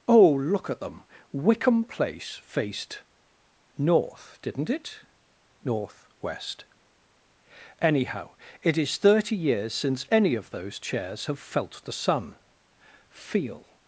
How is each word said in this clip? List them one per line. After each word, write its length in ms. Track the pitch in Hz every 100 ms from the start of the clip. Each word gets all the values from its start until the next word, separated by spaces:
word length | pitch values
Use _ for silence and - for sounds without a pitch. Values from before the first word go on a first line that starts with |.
| -
"Oh, 240 | 226 180
look 380 | 139 139 196 -
at 120 | 127
them! 240 | 90 85 - - _
Wickham 540 | 139 160 220 - 226
Place 500 | 226 - 117 85 -
faced 680 | - - - 107 - - - _ _ _ _ _ _ _ -
north, 600 | 147 165 - - - -
didn't 280 | - 127 175
it?" 320 | 311 - - _ _ _ _ _ _
"North 440 | 135 110 101 - _ _
west." 440 | 87 80 - - - _ _ _ _ _ _ _ _ - - -
"Anyhow, 540 | 165 147 120 104 - _ - -
it 140 | 170 156
is 200 | 143 -
thirty 400 | 202 214 208 202
years 360 | 156 110 113
since 340 | - 139 131 -
any 240 | 220 196
of 160 | 113 -
those 280 | 98 95 -
chairs 480 | - 120 92 104 -
have 120 | 143
felt 440 | - 143 101 -
the 80 | -
sun. 440 | - - 147 107 - _ _ _ _ - - _
Feel. 600 | - - 208 127 80 - _